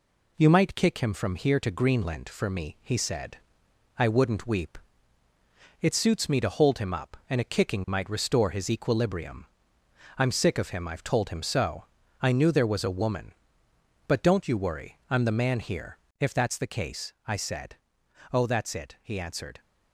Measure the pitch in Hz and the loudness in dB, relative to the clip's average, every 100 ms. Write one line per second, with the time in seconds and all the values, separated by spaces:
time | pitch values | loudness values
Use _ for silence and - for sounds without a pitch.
0 | _ _ _ - 156 175 196 - 180 - | _ _ _ 4 8 8 6 2 0 2
1 | 113 98 117 90 139 139 117 87 127 127 | -2 0 -2 0 0 2 0 0 2 2
2 | 85 76 - - 107 95 78 - - 123 | 0 -6 -10 -6 -4 -2 -6 -10 -4 -2
3 | - 78 - - _ _ _ _ _ - | -2 -6 -10 -16 _ _ _ _ _ 0
4 | 120 113 127 107 - 104 80 - _ _ | 2 4 2 0 -2 -2 -2 -12 _ _
5 | _ _ _ _ _ _ - _ 165 - | _ _ _ _ _ _ -20 _ -2 2
6 | 226 220 - 135 107 - 147 123 95 87 | 2 2 2 2 0 4 4 4 -4 -6
7 | - - _ 127 117 - 196 101 92 98 | -8 -18 _ -2 0 0 0 0 -2 -4
8 | 95 104 - 131 101 98 92 113 - 113 | -2 -6 0 2 2 0 -4 -4 0 0
9 | 117 90 73 64 - _ _ _ _ _ | 0 -4 -10 -14 -20 _ _ _ _ _
10 | - - 131 - - - 101 92 85 82 | -16 -2 0 4 2 2 -4 -6 -8 -8
11 | - 117 101 85 - 139 98 - - _ | -2 -2 0 -6 -2 0 -2 -4 -16 _
12 | _ _ 131 123 160 151 117 101 98 92 | _ _ 2 4 4 4 2 0 -2 -2
13 | 110 92 57 _ _ _ _ _ _ _ | -2 -2 -10 _ _ _ _ _ _ _
14 | - 143 175 190 - 113 92 76 - _ | -2 2 4 2 2 -2 -2 -6 -12 _
15 | _ 127 113 110 123 123 - 87 - - | _ 0 2 2 0 -2 -4 -8 -8 -18
16 | _ _ 139 - 120 - 127 - 85 - | _ _ -2 0 -2 -2 -6 -4 -6 -8
17 | - _ - 104 - 78 - - _ _ | -12 _ -8 -6 -6 -8 -10 -20 _ _
18 | _ _ - 127 120 117 - 90 73 - | _ _ -4 -2 0 0 -2 -10 -12 -18
19 | - 101 85 - 78 - _ _ _ | -8 -6 -6 -10 -12 -16 _ _ _